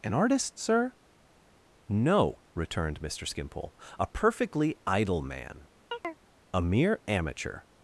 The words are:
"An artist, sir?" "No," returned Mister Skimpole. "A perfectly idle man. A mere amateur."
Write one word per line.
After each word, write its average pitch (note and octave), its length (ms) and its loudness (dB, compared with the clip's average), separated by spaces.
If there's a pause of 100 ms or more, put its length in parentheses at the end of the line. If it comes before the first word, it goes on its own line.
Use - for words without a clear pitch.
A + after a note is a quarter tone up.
"An F#2+ 120 0
artist, B3 420 2
sir?" A#3 380 0 (920)
"No," A2+ 520 4 (140)
returned D#2+ 460 -2
Mister D#2 240 -6
Skimpole. - 500 -8 (240)
"A F#2+ 80 0
perfectly G3 800 0
idle F#2 360 2
man. C2+ 440 -12 (840)
A - 80 2
mere A#2 460 2
amateur." F2 540 -4 (220)